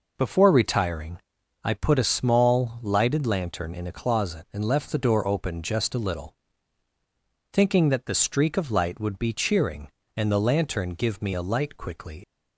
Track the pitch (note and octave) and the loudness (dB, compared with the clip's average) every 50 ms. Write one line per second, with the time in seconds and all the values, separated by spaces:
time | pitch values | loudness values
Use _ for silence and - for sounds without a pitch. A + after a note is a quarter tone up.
0 | _ _ _ - B2+ - - F#3 G3 G3 E3 B2+ G#2+ - - A2+ F#2 F2 E2 D#2 | _ _ _ -4 -4 -2 4 6 6 8 8 6 4 4 0 0 0 0 -4 -6
1 | D#2 E2 F2 - _ _ _ _ _ _ _ _ - G#2+ A2 - - - D3+ C3+ | -8 -10 -12 -14 _ _ _ _ _ _ _ _ -4 -4 -4 -2 2 2 2 2
2 | A2+ - - - - B2 A#2 A#2+ B2 B2 B2 B2+ B2+ A#2 A#2 A#2 A#2 G2+ G2+ G2+ | 2 0 -2 0 2 2 4 6 6 4 4 2 0 -2 -6 -8 -4 0 2 2
3 | A2+ B2 C3 D#3 C#3+ A#2 G#2 F#2+ F2+ F2 - - E2 E2+ D#2+ F2 F2 F2+ - - | 2 2 0 0 0 0 0 0 -2 -4 -6 -8 -8 -8 -6 -6 -8 -8 -10 -4
4 | - B2 A#2 A2 G2+ F2 E2 E2 - _ - G2+ G#2+ G#2+ C3 D3+ - - - C#3 | -2 0 0 0 0 -2 -6 -12 -16 _ -6 -4 -2 0 0 -2 -2 -4 -4 0
5 | - B2 A2+ G#2+ - G2 G2+ F#2+ - F#2 E2+ E2+ D#2+ - A2 A2 - - - B2 | 2 2 2 2 2 0 -2 -2 -2 -6 -6 -6 -6 -4 -4 -2 -2 -4 -4 -2
6 | G#2+ F#2+ E2+ D#2 D2 - _ _ _ _ _ _ _ _ _ _ _ _ _ _ | -2 -2 -4 -4 -8 -14 _ _ _ _ _ _ _ _ _ _ _ _ _ _
7 | _ _ _ _ _ _ _ _ _ _ - G3 G3+ G3 - F#3 E3 D3 C3+ B2 | _ _ _ _ _ _ _ _ _ _ 2 2 2 4 6 4 4 4 2 0
8 | _ - G2+ - - - - C#3+ D3 D#3+ - G3 E3+ C3 A2 F#2 F2 F2 F2+ - | _ -4 -2 -2 -2 0 2 0 0 2 0 -2 -2 0 0 2 2 0 -2 -4
9 | G#2+ G#2+ G2+ - A#2+ A#2 A2+ - - - G#3 G3 C#3 F2+ D2+ D2 D2 - _ _ | -4 -4 -2 -2 -2 -4 -2 -2 -2 0 0 0 0 -2 -4 -10 -14 -16 _ _
10 | _ _ _ - G#2+ G#2+ G2+ G2+ G#2 A#2 C#3 D#3+ D#3+ - - A2 F2+ F2+ F2 - | _ _ _ -4 0 0 2 2 2 2 2 0 0 -2 -4 -4 -4 -4 -4 -2
11 | B2 A#2 G2+ - G#2 G2 F#2+ F2+ F2 F#2 A2 B2 D3 C#3+ - - - F#2+ E2+ - | -4 -4 -2 -2 -4 -4 -4 -4 -4 -2 -2 -4 -4 -6 -8 -12 -10 -10 -10 -10
12 | - - - F2+ G#2 _ _ _ _ _ _ | -12 -14 -14 -14 -16 _ _ _ _ _ _